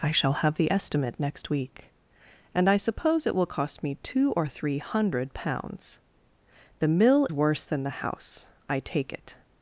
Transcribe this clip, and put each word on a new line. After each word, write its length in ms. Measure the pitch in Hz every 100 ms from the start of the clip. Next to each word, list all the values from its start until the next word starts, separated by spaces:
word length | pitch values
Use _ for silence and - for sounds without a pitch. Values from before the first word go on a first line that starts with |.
I 100 | 156
shall 220 | 156 139
have 220 | 143 156
the 160 | 156 156
estimate 480 | 190 - 147 127 -
next 300 | 147 - -
week, 440 | 147 127 - - _ _ _ - - _
and 160 | 180 185
I 80 | 202
suppose 480 | - - 311 320
it 100 | -
will 100 | 185
cost 380 | 175 - 147 -
me 120 | 147 143
two 280 | - 262 277
or 140 | 170 151
three 320 | - 151 143
hundred 540 | - 220 214 127 131
pounds. 680 | - 151 127 - - - - _ _ _ _ _ - - _
The 80 | 156
mill 400 | 165 233 277 285
worse 340 | 143 151 151 -
than 180 | 143
the 180 | 139 -
house, 480 | - - - - - _ -
I 120 | 135
take 320 | - 156 135
it." 240 | - - - _ _